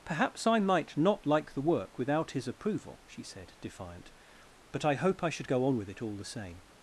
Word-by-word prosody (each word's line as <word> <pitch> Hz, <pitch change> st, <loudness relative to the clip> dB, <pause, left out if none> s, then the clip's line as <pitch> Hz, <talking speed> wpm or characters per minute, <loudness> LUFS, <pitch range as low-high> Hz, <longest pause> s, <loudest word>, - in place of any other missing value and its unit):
Perhaps -, -, -1 dB
I 225 Hz, 0 st, +6 dB
might 190 Hz, -8 st, +2 dB
not 200 Hz, +6 st, +3 dB
like 150 Hz, +1 st, +2 dB
the 140 Hz, -, -4 dB
work 165 Hz, +3 st, 0 dB
without 145 Hz, +5 st, 0 dB
his 135 Hz, -3 st, -5 dB
approval," -, -, -5 dB
she -, -, -14 dB
said -, -, -14 dB
defiant;" 90 Hz, -2 st, -13 dB, 0.6 s
but -, -, -5 dB
I 150 Hz, -2 st, +4 dB
hope 180 Hz, +7 st, +1 dB
I 170 Hz, -, +2 dB
should 140 Hz, -, -6 dB
go 130 Hz, -2 st, +2 dB
on 135 Hz, -2 st, +3 dB
with 100 Hz, -2 st, -6 dB
it 100 Hz, -, -13 dB
all 105 Hz, -3 st, -6 dB
the 100 Hz, -, -11 dB
same. 95 Hz, -6 st, -11 dB
140 Hz, 220 wpm, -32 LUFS, 110-165 Hz, 0.6 s, I